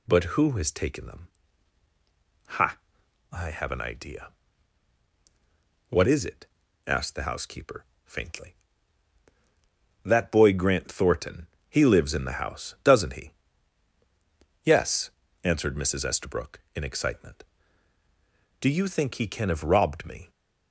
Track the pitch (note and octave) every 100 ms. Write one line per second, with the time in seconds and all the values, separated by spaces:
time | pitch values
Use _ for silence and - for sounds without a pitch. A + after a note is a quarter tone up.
0 | - F2 - - D3+ A#2 D2+ - C#2+ -
1 | A#1 D2+ F2 _ _ _ _ _ _ _
2 | _ _ _ _ _ - E2 - _ _
3 | _ _ _ - E2+ D#2 B1+ B1 A#1+ -
4 | - - - _ _ _ _ _ _ _
5 | _ _ _ _ _ _ _ _ _ F2
6 | G2 D3 G2 - - _ _ _ - C2+
7 | - - D2 - - - - - _ _
8 | _ - - - - _ _ _ _ _
9 | _ _ _ _ _ _ _ _ _ _
10 | F#2+ A2+ A2 A2 A2 F#2+ F#2+ F#2 - -
11 | F#2 F2 - - - _ _ D3+ C#3+ F#2+
12 | D2+ D#2 C2 - A#1 - - - - B2+
13 | D#2 - - _ _ _ _ _ _ _
14 | _ _ _ _ _ _ - D3+ - -
15 | - _ _ _ F2+ D#2 - C2+ C#2 C#2
16 | B1+ - C#2+ A#1 A#1 - _ - C#2+ -
17 | - - - - - _ _ _ _ _
18 | _ _ _ _ _ _ C3+ D#3 G3 -
19 | C#3 - G#2+ - G2+ E2 D2+ G2 F2 D2
20 | - - - _ _ _ _